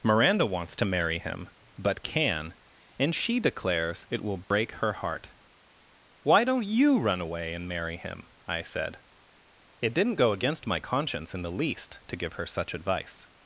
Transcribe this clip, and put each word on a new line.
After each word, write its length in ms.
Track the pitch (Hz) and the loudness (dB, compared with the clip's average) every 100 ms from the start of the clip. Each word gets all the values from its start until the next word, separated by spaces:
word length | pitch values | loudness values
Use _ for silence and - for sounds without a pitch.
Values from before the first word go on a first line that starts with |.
Miranda 420 | 117 110 143 208 | 4 6 6 4
wants 300 | 120 90 85 - | 2 0 -4 -2
to 80 | |
marry 340 | 104 92 85 82 | 0 2 0 -2
him 300 | 87 87 87 - - - | -4 -8 -10 -18 -20 -4
but 260 | 101 95 | -2 -2
can, 500 | - 156 143 80 80 - - - - - | -2 0 0 0 -6 -12 -20 -20 -20 -2
and 140 | 143 | 0
she 240 | 165 - 240 | 0 -2 0
declares 680 | 202 - 98 85 82 - - | 0 0 0 2 0 -4 -6
it 140 | 117 | -4
will 140 | 104 95 | -2 -4
break 360 | - 101 117 | 0 0 0
her 200 | - 110 | -2 -4
heart. 360 | 104 90 78 - - - _ _ - - - - _ | -2 -4 -6 -10 -20 -20 _ _ -20 -20 -20 -20 _
"'Why 200 | 143 185 | 6 6
don't 220 | 240 262 | 6 0
you 340 | 202 220 294 254 | 2 4 6 6
run 220 | 110 92 | 4 2
away 320 | 82 85 82 | 0 -2 -4
and 140 | 85 90 | -4 -4
marry 300 | 87 82 82 | -4 -4 -6
him?' 300 | 85 - - - - | -8 -10 -14 -16 -6
I 140 | 82 | -4
said. 360 | 82 - 80 85 - - - - - - - - | -4 -4 -4 -8 -20 -20 -20 -20 -20 -20 -20 -4
It 140 | 117 | 0
didn't 200 | 127 226 | 2 2
go 160 | 185 120 | 4 4
against 360 | 98 123 160 117 | 4 0 -2 -2
my 120 | 85 | -2
conscience 540 | - 131 151 80 78 | 0 -2 -2 -6 -6
in 80 | 90 | -6
the 100 | 87 | -4
least 500 | 92 156 - - - - | -2 -4 -4 -10 -12 -12
to 80 | |
give 180 | 87 85 | -6 -6
her 120 | - | -6
such 280 | 85 - 85 | -4 -4 -4
advice. 540 | 82 92 90 - - - _ | -4 -2 -2 -4 -14 -16 _